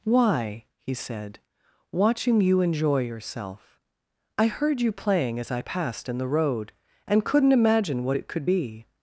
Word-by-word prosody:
"Why," 180 - +2
he 130 - -5
said, 105 -4 -8 0.5
"watching 225 +3 +3
you 185 -1 +4
enjoy 155 -6 +2
yourself. 110 -4 -9 0.6
I 220 +1 +4
heard 290 +4 -1
you 235 -2 +2
playing 180 - 0
as 120 +2 -6
I 125 0 -2
passed 140 -4 -5
in 125 - -3
the 130 0 -3
road, 135 -7 -1 0.3
and 210 +1 +2
couldn't 275 -2 +5
imagine 220 - +3
what 135 +1 +1
it - - -4
could 165 -4 -5
be." 130 -11 -2
155 Hz, 160 wpm, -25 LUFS, -, 0.6 s, couldn't